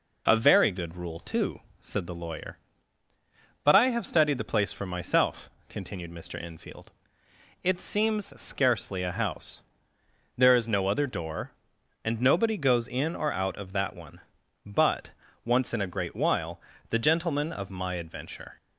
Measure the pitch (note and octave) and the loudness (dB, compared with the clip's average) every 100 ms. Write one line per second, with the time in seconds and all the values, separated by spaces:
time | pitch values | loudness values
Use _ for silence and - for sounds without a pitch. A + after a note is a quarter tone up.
0 | _ _ - A2+ B2+ F#3+ C#3 F2+ E2+ F2 | _ _ 2 4 6 6 4 0 -6 -4
1 | F2 E2 - A3+ B2 C#2+ _ _ - G#2 | -6 -6 -4 -2 -2 -4 _ _ -4 -4
2 | F2 F2 E2+ D#2 E2 - _ _ _ _ | -2 -6 -6 -6 -8 -12 _ _ _ _
3 | _ _ _ _ _ _ - F3+ B3+ A#3 | _ _ _ _ _ _ 4 6 4 0
4 | F#3 E3+ D3+ C3 - G#2+ G2+ - F#2+ F2+ | 2 2 4 2 2 0 0 -2 -4 -4
5 | E2+ E3 G2 - - _ _ G#2+ F#2 F#2+ | 0 2 2 -4 -20 _ _ -8 -6 -8
6 | E2+ E2+ - F2 E2+ E2 - F2 - _ | -8 -8 -8 -8 -8 -10 -12 -14 -16 _
7 | _ _ _ _ - _ F3 F3+ - G3+ | _ _ _ _ -20 _ -2 0 0 2
8 | A3 G#3+ - A2+ - - C3 A#2 - F#2+ | 0 0 -4 -6 -6 2 2 2 -2 -2
9 | F2+ G2 G#2 D2 - - _ _ _ _ | -2 0 -2 -2 -10 -12 _ _ _ _
10 | _ _ _ - B2+ B2 A2 G#2 F#2+ A2+ | _ _ _ 4 6 6 4 0 2 0
11 | C#3+ F#2+ D#2+ D#2+ B2+ _ _ _ _ _ | -2 -4 -4 -4 -6 _ _ _ _ _
12 | A2+ A2+ B2+ F3 A3 G#3 C3+ B2 A2+ B2+ | -4 2 4 4 2 2 2 2 0 -2
13 | D#3 E3+ D3+ F#2 F#2+ - F#2+ G2 G2 - | -2 -2 -2 0 -2 -2 -4 -2 -2 -6
14 | D#2 - _ _ _ _ G2+ G#2 D3+ D#2+ | -12 -14 _ _ _ _ -4 2 2 2
15 | - - - _ - B2 B2+ A2 G2 F#2+ | -10 -20 -20 _ 2 2 2 -2 -2 -2
16 | F2 G2+ D#3+ A2 E2 F2 - - _ A#2 | -4 0 0 0 -2 -8 -14 -20 _ 0
17 | C3 E3 E3 C#3+ D3+ - F#2+ F#2+ F#2 F2+ | 2 2 0 -2 -2 -4 -6 -4 -4 -4
18 | E2 D#2+ D2+ - - - _ | -6 -10 -10 -12 -12 -16 _